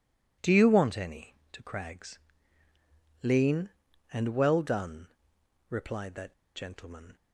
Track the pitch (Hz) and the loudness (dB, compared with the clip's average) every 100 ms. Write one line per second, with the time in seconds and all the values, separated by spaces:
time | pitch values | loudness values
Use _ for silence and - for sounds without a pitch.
0 | _ _ _ _ - 190 226 214 135 101 | _ _ _ _ 4 6 8 6 4 -2
1 | 87 76 - _ _ - - 104 85 87 | -8 -10 -18 _ _ -20 -12 -10 -10 -14
2 | - - _ _ _ _ _ _ _ _ | -18 -20 _ _ _ _ _ _ _ _
3 | _ _ 120 131 135 156 190 _ _ _ | _ _ 0 2 4 0 -4 _ _ _
4 | _ 117 113 120 139 165 147 110 90 78 | _ -6 -4 0 2 2 0 -4 -4 -12
5 | 87 _ _ _ _ _ _ 113 - 107 | -18 _ _ _ _ _ _ -10 -8 -10
6 | 98 92 95 _ _ - 92 90 87 82 | -10 -12 -16 _ _ -14 -14 -14 -16 -18
7 | 85 95 _ | -18 -20 _